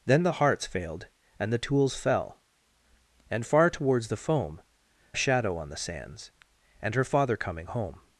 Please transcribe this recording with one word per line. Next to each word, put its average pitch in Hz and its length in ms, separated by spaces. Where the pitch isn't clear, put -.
Then 147 180
the 175 100
hearts 139 320
failed 85 420
and 104 120
the 120 60
tools 139 380
fell, 107 460
And 117 160
far 165 240
towards 131 380
the 107 100
foam, 92 440
A - 40
shadow 113 420
on 76 120
the 76 80
sands 80 540
And 107 140
her 127 100
father 135 320
coming 82 300
home." 95 340